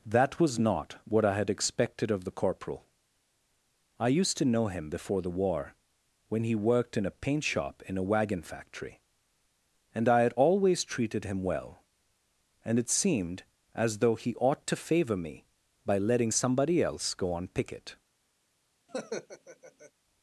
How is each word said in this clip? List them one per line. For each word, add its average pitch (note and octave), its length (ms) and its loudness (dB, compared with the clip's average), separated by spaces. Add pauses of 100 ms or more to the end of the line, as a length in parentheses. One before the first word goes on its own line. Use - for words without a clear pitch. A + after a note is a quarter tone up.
That A#2 340 2
was C#3+ 180 4
not G#2 480 0
what G#2+ 200 4
I G2 100 4
had G2+ 140 0
expected - 600 -2
of G2 140 0
the F#2 140 -8
corporal. - 480 -4 (1120)
I A2+ 80 0
used D#3+ 300 2
to C#3 140 2
know A2+ 160 2
him F2 220 -6
before F2+ 320 -4
the F2+ 80 -4
war F2 460 -2 (520)
when A2+ 160 -2
he A2+ 120 0
worked A#2 420 0
in G#2 80 0
a F2 120 -4
paint D3 260 -2
shop - 440 -4
in F#2+ 100 -4
a F#2+ 60 -2
wagon G#2 380 0
factory, - 600 -14 (920)
and A2+ 160 2
I A#2+ 120 6
had A#2+ 120 2
always F3+ 500 4
treated A2 400 -4
him G2 180 -4
well, D2 400 -4 (800)
and A2+ 140 0
it A#2 120 -2
seemed F#2+ 520 0 (320)
as A2 240 -2
though A#2 160 4
he A2 220 -4
ought C3 320 0
to E3 80 0
favor D#3+ 400 0
me E2 300 -10 (380)
by G2+ 140 2
letting A2+ 320 2
somebody C3 560 2
else D#2 300 -4
go F2+ 180 -4
on F2 160 -4
picket. - 480 -8 (2250)